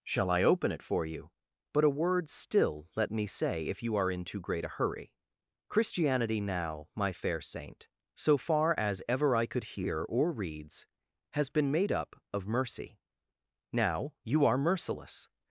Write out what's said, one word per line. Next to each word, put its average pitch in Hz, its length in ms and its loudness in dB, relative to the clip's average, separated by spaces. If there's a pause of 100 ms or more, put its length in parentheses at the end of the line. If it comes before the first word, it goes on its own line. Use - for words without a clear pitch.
"Shall 95 260 0
I 90 140 4
open 139 280 4
it 78 100 -6
for 87 240 -2
you? 78 260 -10 (420)
But 147 100 4
a 151 60 6
word 170 400 0
still 85 680 0
let 110 160 0
me 107 160 0
say 90 400 0
if 98 140 -4
you 113 140 -2
are 95 160 2
in 90 140 -4
too 101 160 -6
great 85 240 -2
a - 40 -6
hurry! - 460 -4 (540)
Christianity, 131 720 2
now, 85 540 -4
my 98 180 0
fair 87 260 -2
saint, - 480 -6 (260)
so 151 240 4
far 156 400 2
as 101 300 0
ever 131 280 2
I 113 100 2
could 120 180 -2
hear 90 400 -2
or 139 280 0
reads, 78 540 -6 (460)
has 147 180 0
been 143 220 2
made 170 200 0
up 85 300 -4 (120)
of 98 120 -4
mercy. 117 540 -2 (720)
Now, 107 520 0
you 139 220 4
are 120 120 6
merciless! - 720 -2 (220)